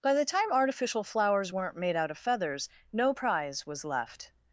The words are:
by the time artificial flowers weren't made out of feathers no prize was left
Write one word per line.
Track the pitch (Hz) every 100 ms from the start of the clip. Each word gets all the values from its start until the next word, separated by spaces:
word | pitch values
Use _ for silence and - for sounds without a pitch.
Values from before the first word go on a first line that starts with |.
by | 269
the | 277
time | 285 370 427
artificial | 262 269 262 240 220
flowers | 202 220 208 202 190
weren't | 185 185 -
made | 180 165
out | 156
of | 151
feathers | 247 240 160 139 - - _
no | 214 262
prize | 269 247 170 143 139 -
was | 147
left | 151 131 117 - - _ _